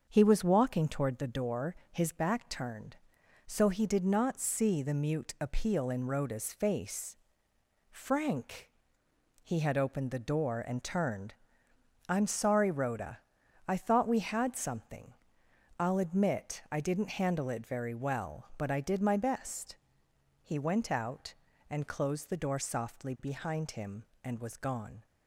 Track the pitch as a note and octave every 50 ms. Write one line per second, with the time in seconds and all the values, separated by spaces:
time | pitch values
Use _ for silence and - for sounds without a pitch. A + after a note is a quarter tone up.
0 | _ _ - G#3+ G#3+ G#3 G#3+ - - F3 F3+ G#3 A#3+ - - E3 D#3 D3+ - -
1 | C#3+ C3+ B2 - C#3+ B2 A#2+ C3+ B2+ A#2+ A#2+ A#2+ C3+ E3 F3+ - - _ - -
2 | E3+ D#3+ - - D#3+ E3+ A3+ A#3+ - - - - C3 A#2+ A2+ G#2+ G#2+ A2 - -
3 | _ - _ _ _ _ - - _ - - - G#3+ G3+ F3+ G3+ A3 F#3+ G3+ G3+
4 | F3+ F#3+ G3+ G#3+ A#3+ C4 - - - - - - A3 G#3+ F#3+ D3+ C3 C#3 D3 C#3+
5 | D3 D3+ D#3 D#3 - - - _ D3+ C#3 - - - A3 G#3 D#3 B2+ B2+ B2+ B2+
6 | B2+ B2+ C3+ C#3 C#3+ B2 A2 A2+ - - - _ G#3 G#3 F#3+ B2+ F2+ - - -
7 | - - - _ _ _ _ _ _ _ _ _ _ _ _ _ _ _ - -
8 | - - C4 D4 D#4 D4+ F#3 C3 - - - - - _ _ _ _ _ _ _
9 | _ _ _ _ _ _ _ - _ - F3+ E3 D3+ D3+ B2+ C#3 C#3 C3 - C#3+
10 | C3+ B2+ C3 B2+ A2 - D3 D#3 D#3+ B2+ A#2 A#2 - - B2 B2+ - - - F3+
11 | E3 C3 G#2+ G2 F#2+ A2 - _ - _ _ _ _ _ _ _ _ _ _ _
12 | _ - F3+ G3 G#3+ G3 - - - G#3 G#3 G#3 G#3 G3 D#3+ C#3 C3+ B2 A#2 G#2+
13 | G2 D#2+ A2 - _ _ _ _ _ _ _ - - - F#3+ F3+ - - A3+ A#3+
14 | - A3 A#3 A3+ F#3 - - A3 B3 C4 - - - D3 B2 A2+ - _ A2+ G2+
15 | - - - _ _ _ _ _ _ _ _ _ _ _ - - F3 F3+ F#3 F#3+
16 | F#3+ E3 E3+ G3 G3+ F#3 C3+ - - - - - - - D3+ D3+ D3 F#3 F3+ F#3
17 | G#3 F#3+ - - F#3+ F3+ F3 D#3 C3+ B2+ B2 A2 A#2 - C3 A#2+ A#2+ A#2 A#2 A#2
18 | B2+ C#3 C3+ A#2+ G2 D#2+ D2+ - - - - - D3+ D3 C#3 C#3+ C#3 - G3 F#3+
19 | G3+ G#3 G3+ G#3 G3+ C4 C4 - - - - - - - - _ _ _ _ _
20 | _ _ _ _ _ _ _ _ _ - D#3+ D3 C3+ D#3+ F#3 A3+ A3+ - E3 B2
21 | A2+ A#2 C#3 - _ - - _ _ _ _ _ _ - D3 D3 C#3+ - - -
22 | D3 C#3 D3 D3+ - - F#3+ D#3+ D3+ C#3 C3+ C3+ - - - B2 A#2 A2+ - -
23 | - C3+ C3 - - C#3 C#3 - - E3 D#3+ D#3 D#3 - - A#2 G#2 G2 G2 G#2+
24 | - _ _ _ - B2+ A#2+ A2+ A#2+ A2+ - - - C3+ C3 A#2 G#2 A2 C3 A2
25 | - _ _ _ _